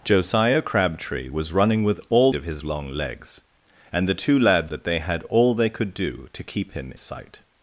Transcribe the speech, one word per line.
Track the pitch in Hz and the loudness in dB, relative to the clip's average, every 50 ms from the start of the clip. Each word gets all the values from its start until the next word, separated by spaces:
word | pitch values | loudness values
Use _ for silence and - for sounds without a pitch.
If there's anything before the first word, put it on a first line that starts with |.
| _ | _
Josiah | - 104 95 90 - - 110 110 117 135 127 | 4 2 4 4 2 0 2 2 2 2 0
Crabtree | 120 - - 104 95 90 80 78 - - - 67 65 65 | -2 0 0 2 2 2 -2 -4 -8 -8 -8 -8 -8 -6
was | 69 78 80 78 82 | -6 -4 -4 0 2
running | 95 101 110 110 110 107 | 2 4 4 4 2 2
with | 104 101 - - _ | 0 0 -2 -2 _
all | 117 120 131 135 135 | 4 4 6 4 2
of | 71 73 | 0 -4
his | 85 78 73 | -6 -8 -6
long | 71 76 76 73 71 67 | -6 -6 -6 -6 -6 -8
legs, | 67 73 73 65 58 58 - - - - _ _ _ _ _ _ _ _ _ - | -6 -6 -6 -6 -8 -12 -16 -18 -20 -20 _ _ _ _ _ _ _ _ _ -6
and | - 87 92 | -2 0 0
the | 90 95 | 0 0
two | - - - 143 135 | 0 2 2 4 4
lads | 120 104 92 85 80 78 | 6 4 4 4 2 -2
that | 78 71 _ | -8 -6 _
they | 87 85 80 | -2 -2 -2
had | 78 87 85 82 - | -2 -4 -4 -4 -4
all | - - 113 120 123 117 | 0 4 4 4 4 4
they | 113 113 110 | 2 0 0
could | 113 - 117 98 87 | 0 -2 -6 -4 -2
do | - 95 76 62 64 64 - | -4 -4 -4 -4 -8 -16 -16
to | - - - | -14 -14 -14
keep | - - 104 95 - - | -8 -6 -6 -6 -6 -8
him | 78 67 65 60 | -10 -10 -10 -12
sight. | - - - - - - - - - _ _ _ _ | -12 -10 -10 -10 -12 -14 -18 -20 -20 _ _ _ _